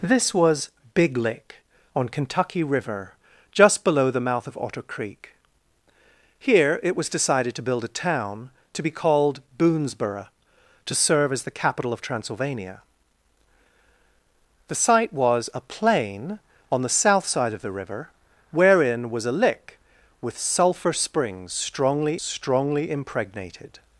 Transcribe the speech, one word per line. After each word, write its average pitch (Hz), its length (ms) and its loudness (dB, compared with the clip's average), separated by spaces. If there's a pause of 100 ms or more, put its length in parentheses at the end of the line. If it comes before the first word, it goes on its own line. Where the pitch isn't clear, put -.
This 226 300 2
was 165 360 4 (260)
Big 165 200 4
Lick, 117 420 -4 (380)
on 123 140 0
Kentucky 170 540 -2
River, 120 480 -4 (420)
just 202 300 6
below 139 260 2
the 123 140 -2
mouth 123 240 -2
of - 120 -14
Otter 120 220 -8
Creek. - 480 -12 (1080)
Here 165 420 4
it 180 160 -2
was 160 100 -4
decided 127 460 0
to - 80 -10
build 120 220 -2
a - 120 -10
town 123 540 -4 (240)
to - 80 -6
be 156 80 -2
called 147 520 2 (180)
Boonesborough, 131 680 0 (600)
to - 80 -6
serve 147 360 2
as 131 120 -4
the - 80 -10
capital 127 420 -2
of 110 80 -8
Transylvania. 110 760 -6 (1900)
The 151 60 -6
site 226 380 2
was 120 400 0
"a 131 80 -8
plain 160 800 -2 (320)
on 127 100 2
the 127 80 -2
south 202 380 2
side 120 260 0
of 101 80 -10
the 104 100 -6
river, 98 380 -8 (400)
wherein 151 640 4
was 113 160 -4
a 120 40 -2
lick 180 460 -2 (420)
with - 160 -6
sulphur - 580 0
springs 92 600 -4
strongly 147 680 -2
strongly 143 680 -2
impregnated." 107 920 -8 (200)